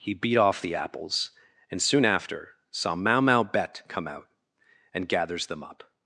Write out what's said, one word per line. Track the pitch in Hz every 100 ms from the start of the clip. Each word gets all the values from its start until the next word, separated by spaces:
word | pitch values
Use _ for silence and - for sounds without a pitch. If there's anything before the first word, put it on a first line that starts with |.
He | -
beat | 98 120
off | 117 101 95
the | 87
apples, | 80 76 - 82 - - _ _ _ _
and | 95
soon | - 143
after, | 113 95 - 82 78 _ _
saw | - 98
Mau | 87 101 123
mau | 135 123
Bett | 101 104 85 - -
come | - 80
out | 73 - _ _ _ _ _ _
and | 92 87
gathers | 92 82 87
them | - 78
up. | 71 - - _